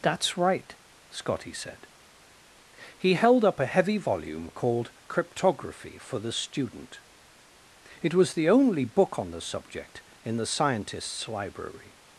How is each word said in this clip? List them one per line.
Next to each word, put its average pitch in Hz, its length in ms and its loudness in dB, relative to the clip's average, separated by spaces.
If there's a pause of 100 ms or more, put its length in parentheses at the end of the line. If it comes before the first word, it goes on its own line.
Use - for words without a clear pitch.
"That's - 340 -2
right," 180 400 0 (340)
Scotty - 440 -6
said. - 340 -14 (1080)
He 185 160 4
held 233 320 6
up 190 140 4
a 127 160 -2
heavy 190 240 4
volume 82 540 -4
called 120 400 -2 (160)
Cryptography - 880 -2
for - 220 -8
the 113 120 -6
Student. - 680 -8 (1000)
It 165 120 0
was 180 200 6
the 160 140 2
only 208 380 6
book - 320 2
on 92 140 -6
the 82 100 -10
subject - 600 -12 (220)
in 117 140 -4
the 110 80 -2
scientist's - 840 -2
library. - 680 -10 (220)